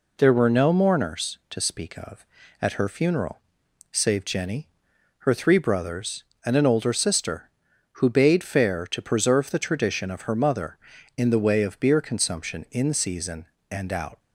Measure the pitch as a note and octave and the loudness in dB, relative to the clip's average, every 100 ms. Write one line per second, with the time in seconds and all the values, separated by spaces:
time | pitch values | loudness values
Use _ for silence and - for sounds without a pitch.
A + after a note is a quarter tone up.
0 | _ - C#3 A#2+ A#2 A#2+ C#3+ F3+ G3 F3 | _ 2 4 6 4 4 4 4 2 2
1 | - D#2+ - - _ - - - E2 - | -2 -6 -10 -10 _ -8 -6 -6 -12 -14
2 | - - _ _ - _ G#2 - G2+ - | -16 -18 _ _ -20 _ -4 0 -4 0
3 | E3+ E3 F2 - _ _ _ _ _ - | -2 0 -4 -8 _ _ _ _ _ -2
4 | - G2+ - G2+ F2+ A#2+ - _ _ _ | 0 0 -2 -6 -4 -6 -10 _ _ _
5 | _ _ - A#2+ - F#3 C#3 F#2+ E2+ F2 | _ _ 0 2 4 4 4 -2 -2 -8
6 | G2+ - _ _ A#2+ C3+ C#3+ A2+ B2 A#2 | -10 -12 _ _ 0 2 4 4 2 0
7 | G#3 G3 - E2 _ _ _ _ _ - | 0 -2 -4 -10 _ _ _ _ _ 0
8 | B2+ C3+ C#3+ F3 - D3+ A2 F2 F#2 - | 2 4 4 4 0 0 2 0 -6 -8
9 | - A#2 B2 C3 C#3 E3+ - D#3 G#2 - | -2 0 2 2 0 -6 -4 -2 -2 -2
10 | F#2 F#2 - A2 D3 A#2 D#2+ - - - | -8 -8 -6 0 0 -2 -8 -12 -20 -20
11 | _ - A#2+ A2+ G#2 G#2 G2+ - B2+ D3+ | _ -2 2 2 4 2 0 0 2 2
12 | - A#2 - E2+ - E2 - - C#3+ D3 | 0 -4 -4 -4 -8 -12 -8 -4 -2 -2
13 | - F2 F2+ D#2+ E2 _ _ G2 F#2+ F#2 | -4 -6 -8 -12 -14 _ _ -10 -6 -6
14 | D2+ - _ | -8 -14 _